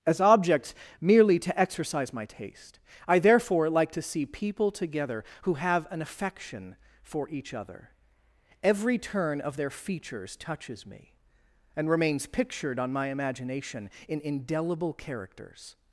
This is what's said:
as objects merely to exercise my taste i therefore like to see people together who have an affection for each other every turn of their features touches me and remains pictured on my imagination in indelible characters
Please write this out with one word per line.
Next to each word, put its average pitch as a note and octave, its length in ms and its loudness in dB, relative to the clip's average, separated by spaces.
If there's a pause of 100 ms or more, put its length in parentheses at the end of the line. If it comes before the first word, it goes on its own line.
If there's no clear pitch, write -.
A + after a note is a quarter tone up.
as E3 140 2
objects F#3+ 540 6 (260)
merely G3+ 400 8
to E3+ 200 -4
exercise D#3 520 -2
my A2 140 -8
taste - 560 -16 (260)
i F3+ 120 6
therefore F#3+ 500 6
like D#3+ 240 2
to - 100 -6
see D#3 220 -4
people G#3 480 -4
together D3 520 -6 (180)
who F#3 120 0
have E3+ 360 0
an D#3+ 100 -8
affection A#2 760 -10 (260)
for C#3 260 -6
each D3 240 -10
other G2+ 380 -12 (760)
every G#3+ 340 2
turn D#3 420 -2
of C#3+ 180 -6
their C#3+ 140 -4
features C3 680 -10
touches C#3 500 -12
me - 300 -20 (580)
and D#3 160 -2
remains D#3+ 360 2
pictured D#3 520 -4
on B2+ 140 -4
my C3+ 160 -4
imagination C3 840 -8 (160)
in D#3 140 -6
indelible D#3 720 -4
characters - 840 -14 (180)